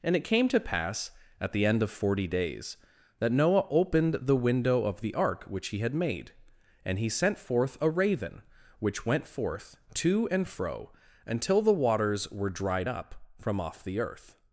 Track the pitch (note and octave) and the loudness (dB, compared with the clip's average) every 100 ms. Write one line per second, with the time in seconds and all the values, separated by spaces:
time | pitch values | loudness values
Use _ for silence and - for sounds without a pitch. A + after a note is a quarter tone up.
0 | E3 F3 - A3+ B3+ A#3+ - F2 E2 A2+ | 2 0 2 2 4 2 0 -2 -2 -4
1 | - - - - F#2+ G#2 G#2 A2+ G#2+ - | -10 -14 -20 -8 -4 2 4 4 0 0
2 | G2+ G2+ F2+ F2+ E2+ A1+ - - _ _ | 0 0 0 0 -2 -4 -12 -16 _ _
3 | _ _ A#2 B2+ D#3 G3 - D3+ F#3 D#3+ | _ _ 0 4 4 4 4 2 4 2
4 | D#3+ D#3 B2+ C3+ A#2+ B2+ B2 B2+ G#2 F#2 | 2 0 2 2 4 2 2 2 0 -4
5 | G#2+ - E3+ F2+ - F#2+ - G2+ A#2 D3 | -4 0 -2 -2 -8 -8 -4 -4 -2 -2
6 | F3 F2 - - - - _ _ - F#2 | -2 -4 -10 -20 -20 -20 _ _ -4 -2
7 | A2+ - F3 - - A#2+ C3+ - D#3+ E3 | 0 0 0 -2 -2 0 0 0 0 2
8 | G3+ E3 F#2+ - - - - - G#2 - | 0 0 -4 -12 -20 -20 -20 -4 -2 -2
9 | A2+ C#3+ - - G2 D2+ - - - - | 0 0 -2 -6 -4 -4 -12 -20 -20 -2
10 | E3 G3+ A3+ F#3 F#3 - F2 A#1 - - | 0 2 0 -2 -4 -4 -6 -6 -12 -20
11 | - - - A#2 - G3 A3 F#3+ B2 A2 | -20 -20 -6 -2 2 4 4 4 4 4
12 | G#2+ G#2 - G2+ G2+ F2+ F#2+ F#2 F#2 G#2 | 2 2 -2 -2 -4 0 0 0 0 -4
13 | - - - - - G2+ E2 - - G2 | -10 -16 -16 -8 -4 -2 -4 -8 -6 -4
14 | A#2 - - - _ | -4 -8 -20 -20 _